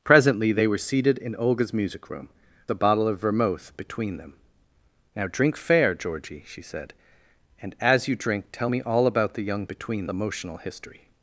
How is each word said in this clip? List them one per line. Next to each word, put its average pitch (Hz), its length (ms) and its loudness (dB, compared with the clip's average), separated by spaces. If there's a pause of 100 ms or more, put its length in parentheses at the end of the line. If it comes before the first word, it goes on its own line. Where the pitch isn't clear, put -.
Presently 127 480 6
they 110 160 2
were 104 120 0
seated 135 400 0
in 113 160 -6
Olga's 117 380 0
music 104 360 -4
room, 73 200 -12 (420)
a 110 40 0
bottle 107 320 4
of 104 120 0
vermouth 104 560 0
between 104 400 -6
them. 76 200 -16 (760)
"Now 101 140 -4
drink 139 300 0
fair, 151 360 4
Georgie," 76 540 -8
she - 140 -16
said, - 320 -12 (680)
"and 98 200 -10
as 123 260 4
you 135 80 0
drink 104 380 -2
tell 120 160 -4
me 123 160 -2
all 120 240 2
about 107 260 2
the 113 100 -6
young 101 240 -4
between 104 420 -6
emotional 95 480 -4
history." - 540 -14 (120)